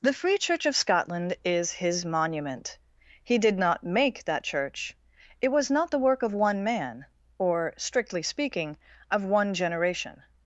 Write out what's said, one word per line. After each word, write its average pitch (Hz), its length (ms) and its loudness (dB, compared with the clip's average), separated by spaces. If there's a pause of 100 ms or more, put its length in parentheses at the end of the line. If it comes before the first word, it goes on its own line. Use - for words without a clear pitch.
The 269 100 4
Free 381 260 0
Church - 260 -2
of 285 100 2
Scotland 175 600 0 (100)
is 175 280 0
his 175 320 -2
monument. 160 760 -4 (440)
He 240 140 2
did 208 220 2
not 175 240 2
make 226 420 0
that 156 180 -2
Church. - 540 -6 (440)
It 262 80 2
was 277 200 2
not 311 220 2
the 285 80 0
work 262 240 2
of 220 100 -2
one 202 300 0
man, 135 420 -4 (320)
or, 170 400 0
strictly 190 460 -2
speaking, 208 540 -4 (340)
of 208 120 0
one 202 300 2
generation. 170 720 -2 (220)